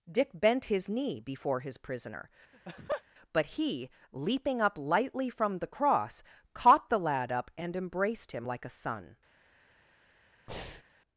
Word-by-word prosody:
Dick 265 +10 +2
bent 220 +9 +4
his 200 -2 +1
knee 235 - -2
before 135 +2 -3
his 135 0 -7
prisoner; 125 -4 -9 1.0
but 155 - 0
he, 135 - -2 0.2
leaping 240 - -1
up 205 -5 +3
lightly 235 - +1
from 215 -5 -1
the 170 -2 -6
cross, 285 0 +2 0.3
caught 255 +5 +8
the 230 -3 +4
lad 135 -7 0
up 125 0 -2
and 175 +2 -6
embraced 185 +4 -1
him 120 +1 -6
like 125 -1 -6
a - - -5
son. - - -5
185 Hz, 135 wpm, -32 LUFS, -, 1.0 s, caught